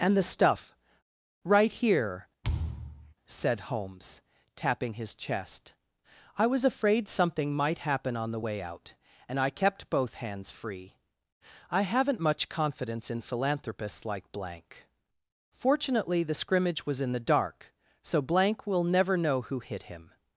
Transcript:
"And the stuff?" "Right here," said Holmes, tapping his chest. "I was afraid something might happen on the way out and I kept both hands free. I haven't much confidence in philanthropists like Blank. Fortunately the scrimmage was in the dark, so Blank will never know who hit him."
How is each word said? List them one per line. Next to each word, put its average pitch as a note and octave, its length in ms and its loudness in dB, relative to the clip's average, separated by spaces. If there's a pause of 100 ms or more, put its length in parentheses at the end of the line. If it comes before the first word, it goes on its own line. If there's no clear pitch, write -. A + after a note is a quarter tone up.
"And G3 160 4
the F#3+ 60 4
stuff?" - 500 2 (680)
"Right G#3 280 6
here," A#2+ 560 2 (960)
said - 480 -4
Holmes, F#2+ 480 -8 (340)
tapping B2 380 -2
his A2 220 -8
chest. - 580 -8 (640)
"I A3 100 2
was B3 160 0
afraid A3 460 2
something D#3 460 0
might D3+ 340 -2
happen B2+ 300 0
on A2+ 140 -4
the A2+ 80 -4
way G#2+ 220 -2
out E2+ 340 -10 (340)
and C3+ 100 -2
I C3+ 120 2
kept - 400 -2
both C3 260 0
hands G2+ 340 -8
free. F#2+ 460 -10 (760)
I F#3+ 120 2
haven't A#3 360 0
much D#3 300 0
confidence B2 640 -4
in A#2 100 -4
philanthropists B2 840 -4
like G2+ 280 -8
Blank. F2 560 -12 (640)
Fortunately A#3+ 720 0
the D3+ 100 -2
scrimmage F3+ 540 0
was C#3 160 -2
in B2+ 100 0
the B2 160 -2
dark, A#2+ 480 0 (300)
so D#3 180 0
Blank F#3 460 2
will F3+ 160 2
never F3+ 340 4
know C#3+ 240 2
who C3 160 -4
hit - 320 -8
him." E2 240 -14 (220)